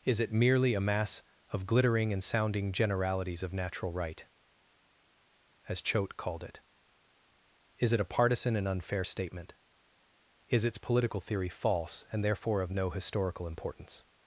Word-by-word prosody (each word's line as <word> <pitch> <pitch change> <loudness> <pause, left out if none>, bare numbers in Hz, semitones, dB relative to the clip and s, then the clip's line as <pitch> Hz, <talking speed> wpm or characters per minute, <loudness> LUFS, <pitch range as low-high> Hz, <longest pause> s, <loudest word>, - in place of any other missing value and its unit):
Is 120 -4 +3
it 115 -1 -1
merely 125 +2 +5
a 100 - 0
mass 105 +1 +3 0.3
of 95 -2 -4
"glittering 115 -1 +4
and 95 -2 -1
sounding 105 -2 +1
generalities 95 -3 0
of 95 -1 -5
natural 90 -1 -4
right?" 85 -2 -6 1.4
as - - -1
Choate 100 -4 -1
called 85 -2 -6
it. - - -15 1.2
Is 120 -1 +4
it 110 - +3
a - - -3
partisan 120 -1 +4
and 100 -2 -1
unfair 95 +1 -2
statement? 90 -1 -3 1.0
Is 120 -1 +4
its 110 -2 +1
political 120 -4 0
theory 95 -2 -3
false 85 -1 -1
and 105 -1 -2
therefore 105 0 0
of 95 0 -4
no 95 -1 -1
historical 95 -2 -1
importance? 80 0 -7
100 Hz, 145 wpm, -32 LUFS, 95-115 Hz, 1.4 s, merely